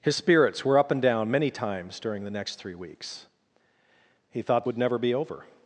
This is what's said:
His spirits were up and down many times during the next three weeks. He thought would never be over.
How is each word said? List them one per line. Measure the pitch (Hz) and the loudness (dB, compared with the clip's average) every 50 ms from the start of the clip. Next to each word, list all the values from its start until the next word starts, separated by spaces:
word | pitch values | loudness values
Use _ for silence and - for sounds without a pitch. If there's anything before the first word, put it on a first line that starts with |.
His | - 156 143 | 0 0 -2
spirits | - - - 175 160 143 107 - - - | 0 2 4 6 6 6 4 2 -2 0
were | 131 135 139 | 4 4 4
up | 143 - | 4 4
and | 147 131 | 0 2
down | 123 127 117 110 107 110 | 2 2 2 2 0 0
many | 123 147 156 135 | 0 0 0 -2
times | - - 120 104 98 92 87 90 - - | -2 -4 -4 -4 -4 -6 -8 -10 -14 -8
during | - 113 107 101 101 | -6 -6 -6 -6 -8
the | 101 | -8
next | 104 101 98 - - | -8 -6 -8 -8 -10
three | - - 101 87 | -12 -12 -12 -12
weeks. | 87 90 80 - _ - - - - - _ _ _ _ _ _ _ _ _ _ _ _ _ _ _ _ _ _ _ _ _ | -12 -14 -14 -14 _ -14 -14 -14 -16 -18 _ _ _ _ _ _ _ _ _ _ _ _ _ _ _ _ _ _ _ _ _
He | - 123 | -8 -6
thought | 104 - 123 120 120 | 0 0 0 2 2
would | 127 117 | -2 -2
never | 117 123 123 120 117 | 0 0 0 0 0
be | 120 120 120 | 0 0 0
over. | 135 160 - 85 67 - - - _ _ | -2 -4 -6 -10 -16 -16 -20 -20 _ _